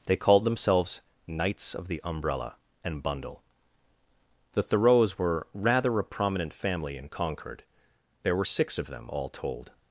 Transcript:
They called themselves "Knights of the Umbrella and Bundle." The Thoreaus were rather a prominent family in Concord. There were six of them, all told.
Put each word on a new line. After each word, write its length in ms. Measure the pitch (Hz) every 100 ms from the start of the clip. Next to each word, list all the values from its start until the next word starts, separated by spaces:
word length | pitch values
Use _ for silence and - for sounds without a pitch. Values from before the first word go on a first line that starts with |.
They 100 | -
called 300 | 92 - 101
themselves 560 | 110 113 - 92 90 - _ _ -
"Knights 480 | 80 90 101 -
of 120 | - 90
the 140 | 85
Umbrella 520 | 87 80 76 69 60 - _ _
and 200 | 90 76
Bundle." 400 | 73 69 65 65 _ _ _ _ _ _ _ _ _ _ _
The 100 | -
Thoreaus 560 | - 104 117 123 110 -
were 260 | 90 82 -
rather 460 | 101 107 127 123 110
a 40 |
prominent 520 | - - 101 95 80
family 420 | - 101 90 73 69
in 100 | 71
Concord. 560 | - 85 73 - 60 _ _ _ _ _ _
There 120 | 95
were 100 | 90
six 360 | 98 - 156 -
of 80 | 71
them, 240 | 62 58
all 220 | 73 67
told. 420 | - 69 62 62 _ _